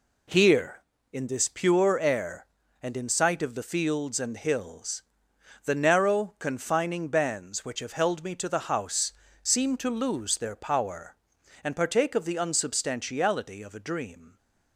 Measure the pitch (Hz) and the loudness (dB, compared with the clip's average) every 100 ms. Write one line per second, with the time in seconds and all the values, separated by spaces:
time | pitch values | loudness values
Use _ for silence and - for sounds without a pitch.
0 | _ _ - 175 202 131 85 - _ _ | _ _ 2 8 8 8 4 -14 _ _
1 | _ 131 127 127 - - 180 180 196 190 | _ -8 -4 -2 -2 2 4 6 4 4
2 | 151 123 87 90 - _ _ _ 127 123 | 2 2 -2 -10 -18 _ _ _ -8 -6
3 | 120 - 165 175 143 120 - 170 160 151 | -4 2 2 2 -4 -4 -4 -2 0 0
4 | 143 - 120 110 151 135 87 82 - - | -2 -4 -4 -4 0 0 -2 -12 -10 -10
5 | _ _ _ _ - - - 143 151 180 | _ _ _ _ -20 -8 -2 2 6 6
6 | 196 208 208 _ 151 131 - 165 170 175 | 4 2 -2 _ -6 -6 0 0 0 -4
7 | 160 160 143 104 90 104 127 113 120 151 | 0 2 2 -2 -8 -10 -8 -10 -10 0
8 | 165 170 175 175 180 165 - 123 95 - | 0 0 -8 -8 -4 -4 0 -2 -2 -4
9 | - - _ _ - 247 269 254 254 226 | -4 -6 _ _ 0 0 2 -2 -2 -2
10 | 262 156 101 - 113 101 - 143 101 85 | -2 -2 -2 -2 -4 -8 0 0 0 -6
11 | 82 _ _ _ _ - 147 147 170 226 | -14 _ _ _ _ -10 -8 -2 2 2
12 | 285 220 170 170 170 156 - - 143 123 | 2 0 -2 -2 0 0 0 -2 -2 -4
13 | - 131 190 170 107 98 101 104 104 165 | -4 0 0 0 -6 -12 -12 -12 -8 -6
14 | 110 85 82 _ _ _ _ | -6 -14 -20 _ _ _ _